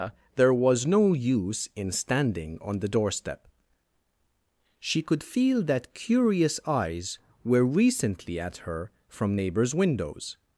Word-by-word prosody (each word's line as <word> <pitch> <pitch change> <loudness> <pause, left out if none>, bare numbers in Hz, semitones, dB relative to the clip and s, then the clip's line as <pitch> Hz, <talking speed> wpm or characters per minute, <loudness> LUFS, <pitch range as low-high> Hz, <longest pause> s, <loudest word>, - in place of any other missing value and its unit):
There 130 0 +6
was 125 +1 +3
no 200 +1 +5
use 120 - -1
in 100 -3 -6
standing 90 - -1
on 100 0 -5
the 105 - -4
doorstep. 105 -3 -2 1.3
She 160 - -1
could 155 -1 -1
feel 255 -1 +1
that 135 -7 -2
curious 215 -10 +2
eyes 95 - -3 0.2
were 125 +3 +3
recently 145 - +1
at 90 +1 -8
her 85 -1 -9 0.2
from 100 - -3
neighbors' 100 - 0
windows. 175 -8 -2
125 Hz, 125 wpm, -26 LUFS, 100-160 Hz, 1.3 s, There